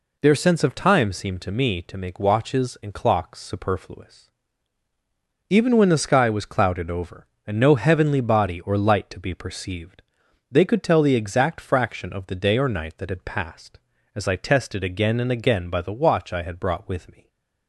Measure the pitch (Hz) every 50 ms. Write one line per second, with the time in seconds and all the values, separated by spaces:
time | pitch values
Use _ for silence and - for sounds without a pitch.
0 | _ _ _ _ - 147 147 - - 180 175 151 - 131 - - - 175 202 170
1 | 117 101 90 - - 98 92 90 - 92 98 117 139 123 92 87 - - - 87
2 | 92 92 85 - 101 120 123 113 - - - 131 127 123 - - - 104 - -
3 | - 120 101 85 87 _ - - - - - - - - 95 87 - - - -
4 | - _ _ _ _ _ _ _ _ _ _ _ _ _ _ _ _ _ _ _
5 | _ _ _ _ _ _ _ _ _ _ 180 214 226 254 240 226 208 185 165 143
6 | - - 147 131 123 113 107 104 - - - - 104 92 90 92 85 82 85 87
7 | 87 - - - _ _ _ _ _ - 104 107 123 143 151 113 98 156 165 147
8 | 156 147 143 139 123 110 113 107 101 92 87 87 - 101 101 101 101 107 107 95
9 | - _ - 95 - 95 85 _ - 95 - - - - 90 85 82 85 _ -
10 | _ _ _ _ _ _ _ _ _ _ 120 143 185 - 240 196 - - 165 160
11 | 151 143 131 120 107 101 - 127 131 160 - - - - 143 131 120 113 - -
12 | - 90 - 101 95 - 98 90 - 101 107 123 139 135 107 82 78 80 - -
13 | 95 87 98 90 _ - - 107 85 80 - - - - _ _ _ _ _ _
14 | _ _ _ 104 - 98 95 90 - - 143 131 - - - 101 92 92 90 90
15 | 107 107 113 120 123 123 127 120 107 135 117 92 87 87 90 90 85 - 104 120
16 | 156 160 123 - - - 92 87 87 92 87 87 - 92 85 82 - - 95 85
17 | - - _ _ _ _ _ _ _ _ _ _ _